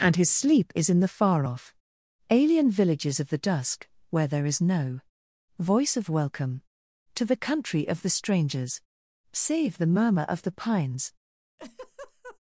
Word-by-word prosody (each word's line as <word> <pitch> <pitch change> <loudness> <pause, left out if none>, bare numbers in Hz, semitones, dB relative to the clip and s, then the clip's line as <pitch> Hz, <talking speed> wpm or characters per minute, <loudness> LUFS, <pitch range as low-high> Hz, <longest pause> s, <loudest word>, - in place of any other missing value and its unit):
And 180 -3 +5
his 175 -1 +4
sleep 275 - +4
is 165 - +3
in 180 -1 +4
the 190 -1 +1
far 185 -8 +2
off 125 -3 -7 0.6
Alien 290 +4 +5
villages 160 -9 +1
of 150 -2 -5
the 155 - -2
dusk, 145 -6 -2 0.2
Where 160 -3 0
there 145 0 -2
is 145 -1 +1
no 155 -8 -1 0.6
voice 215 - +2
of 210 -9 -4
welcome 140 -4 -3 0.5
To 245 - -1
the 255 +2 0
country 255 - -2
of 170 0 -4
the 190 - -2
strangers, 145 - -1 0.5
Save 300 - 0
the 170 - -1
murmur 190 -1 +2
of 175 - -5
the 190 - -5
pines. 155 - -3
175 Hz, 155 wpm, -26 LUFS, 145-215 Hz, 0.6 s, And